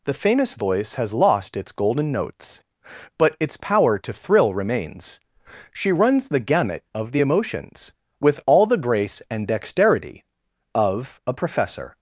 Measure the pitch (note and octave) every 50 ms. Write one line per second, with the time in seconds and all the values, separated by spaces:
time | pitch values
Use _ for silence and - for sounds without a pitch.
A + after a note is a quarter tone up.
0 | _ - C3+ - - G3+ A#3 C4+ C4+ - - A2+ G#2+ F#2+ F#2+ F#2+ G#2+ - - -
1 | A#2 G2+ G#2+ A#2+ F3+ G3+ G#2 G2+ G2 - - G2+ F#2 - - - G2+ G#2 A#2+ C#3+
2 | D3+ D3+ C3+ G#2 F2 - _ _ - - - - _ _ _ _ _ - - -
3 | - - _ - D#3+ D#3 - _ D#3 C#3+ - - - - G3+ G#3+ E3+ A#2+ G#2+ G2
4 | - - - - - - G3+ G#3+ C#3+ G#2 F#2 G2 G2 G2+ B2 A#2 E2 D#2 - -
5 | - - - - _ _ _ _ _ - - - - _ _ - - G3 F3+ D#3+
6 | G#3 B3 C#4 C4+ B3+ - - C3 A2 - D3 F3 D3 G2 E2+ D2 _ _ - A2
7 | A2 A#2 C3 C#3+ C#3+ C3+ D3+ G3 A3+ - - E2 - - _ - - - _ _
8 | _ _ _ _ C#3 D3 C#3 - _ - C#3+ F3+ G#3+ G#3+ B3 F#3+ B2 A#2+ A#2 G#2
9 | G2+ G2+ - - - _ A2+ A2 G#2+ G2 A2 G#2+ - - - - G3+ A3+ D#3+ G#2
10 | - C2+ - - _ _ _ _ _ _ _ _ _ _ _ A2 G#2+ G2 F#2+ A2
11 | C3 - - _ _ - B2+ - F3+ D#3+ - - G#2 - - - C2 - - _